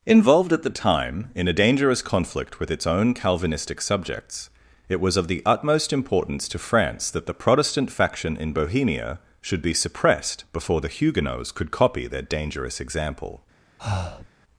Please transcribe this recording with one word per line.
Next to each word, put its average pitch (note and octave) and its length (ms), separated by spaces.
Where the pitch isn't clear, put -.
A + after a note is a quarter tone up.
Involved F3+ 440
at D#3+ 120
the C3 80
time D2+ 640
in F2+ 120
a F2 60
dangerous B2+ 500
conflict - 560
with D#2+ 140
its D#2+ 160
own G#2 260
Calvinistic F2+ 680
subjects, - 680
it F2+ 140
was F#2 160
of E2+ 100
the F2 180
utmost D3 460
importance G2 560
to - 100
France - 520
that D#2+ 160
the E2 80
Protestant C3+ 580
faction - 460
in D#2 160
Bohemia D#2 680
should F2 200
be E2 120
suppressed - 800
before - 260
the D2 80
Huguenots C#2+ 640
could - 180
copy C2 380
their C2+ 140
dangerous C#2+ 580
example. C#2+ 640